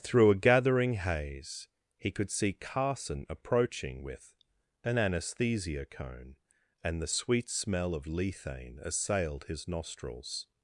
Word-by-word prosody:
Through 110 Hz, -4 st, +8 dB
a -, -, +5 dB
gathering 125 Hz, +3 st, +6 dB
haze 75 Hz, -, -5 dB, 0.3 s
he -, -, -3 dB
could -, -, -3 dB
see 100 Hz, -3 st, +1 dB
Carson 130 Hz, -, -3 dB
approaching 115 Hz, -, -1 dB
with 70 Hz, -, -13 dB, 0.5 s
an 120 Hz, 0 st, +1 dB
anesthesia 95 Hz, -, 0 dB
cone 65 Hz, +1 st, -13 dB, 0.4 s
and 80 Hz, 0 st, -3 dB
the -, -, -4 dB
sweet 120 Hz, 0 st, +1 dB
smell 90 Hz, -6 st, -1 dB
of 75 Hz, -4 st, -6 dB
lethane 75 Hz, -8 st, -6 dB
assailed 85 Hz, -9 st, -1 dB
his 80 Hz, 0 st, -8 dB
nostrils. 80 Hz, -7 st, -7 dB
90 Hz, 125 wpm, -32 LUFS, 70-120 Hz, 0.5 s, Through